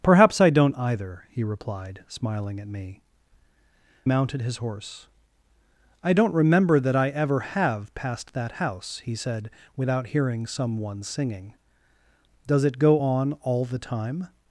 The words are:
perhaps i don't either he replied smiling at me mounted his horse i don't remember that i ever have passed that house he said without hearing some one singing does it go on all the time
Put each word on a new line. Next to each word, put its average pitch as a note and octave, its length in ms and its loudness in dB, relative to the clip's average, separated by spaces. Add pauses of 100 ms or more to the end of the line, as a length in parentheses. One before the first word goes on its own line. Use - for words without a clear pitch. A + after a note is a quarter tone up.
perhaps F#3+ 380 8
i F#3 80 8
don't C#3+ 280 4
either G2+ 520 -6
he A#2 140 -4
replied G2 640 -8
smiling G#2 520 -6
at G#2 80 -12
me G2 360 -12 (1000)
mounted C3 380 0
his A#2+ 160 -6
horse A2 500 -10 (960)
i F3+ 100 2
don't G3+ 200 4
remember E3 460 6
that C3 160 2
i C3+ 140 2
ever C#3+ 320 0
have A#2 520 -4
passed - 400 -8
that A#2 200 -6
house G#2 500 -8
he A#2 120 -6
said A2 360 -8 (240)
without B2+ 320 -2
hearing A#2+ 400 -2
some A#2 300 -4
one G2+ 260 -8
singing G#2+ 500 -6 (920)
does C#3+ 160 2
it C3 160 0
go D3+ 220 6
on C3+ 340 0 (100)
all B2+ 220 -2
the B2 140 -6
time B2+ 500 -6 (220)